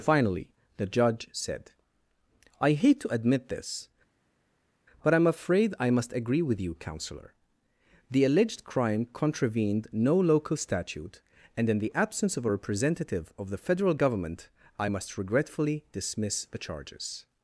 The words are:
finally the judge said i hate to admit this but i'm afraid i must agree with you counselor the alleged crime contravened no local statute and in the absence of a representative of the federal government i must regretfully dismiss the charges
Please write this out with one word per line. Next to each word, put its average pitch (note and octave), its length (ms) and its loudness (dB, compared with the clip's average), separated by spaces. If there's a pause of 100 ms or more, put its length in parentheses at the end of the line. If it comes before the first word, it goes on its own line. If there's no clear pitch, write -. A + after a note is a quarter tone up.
finally A2+ 480 2 (280)
the G2+ 100 -2
judge A#2 440 2
said - 420 -8 (840)
i C#3+ 140 4
hate B3+ 280 6
to - 120 -2
admit A#2+ 360 2
this - 400 -8 (1120)
but D3+ 120 4
i'm E3 120 4
afraid F#3 540 2
i B2+ 100 2
must B2 220 0
agree B2+ 300 -2
with A#2 180 0
you F2+ 140 -4
counselor - 600 -12 (760)
the C3+ 140 4
alleged E3+ 400 2
crime A#2 420 0
contravened A2 880 -2
no B2 280 2
local D#3 380 2
statute F2 640 -8 (340)
and A#2 140 2
in G#2+ 80 2
the G#2 160 -2
absence E3 420 -2
of A#2+ 80 -4
a G#2+ 80 2
representative G#2 880 -2
of G2 120 -8
the G2 120 -8
federal F#3 320 0
government G#2+ 560 -2 (280)
i G#2 100 -2
must G2+ 320 -4
regretfully D3+ 720 -2
dismiss - 540 -6
the - 140 -14
charges - 680 -12 (180)